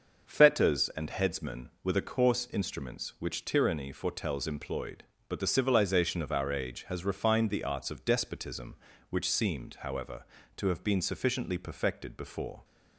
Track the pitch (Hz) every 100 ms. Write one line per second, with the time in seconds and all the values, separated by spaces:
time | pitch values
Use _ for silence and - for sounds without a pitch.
0 | _ _ _ - 147 - 90 71 - -
1 | 78 - 95 - 73 58 62 _ 92 90
2 | - - 127 117 - 104 95 - 65 55
3 | - - 85 - - 147 120 80 69 -
4 | 90 - 82 71 76 73 - 78 58 50
5 | - _ _ 87 95 - 127 120 98 92
6 | 85 85 76 71 69 69 64 62 - 90
7 | 92 - 110 113 110 101 - 69 - 71
8 | - 117 - 73 71 62 58 - - -
9 | _ 90 - - 107 73 57 - 69 67
10 | 64 58 - - - - 95 87 107 98
11 | - 90 131 135 87 90 - - 101 -
12 | 65 55 71 - 64 50 - _ _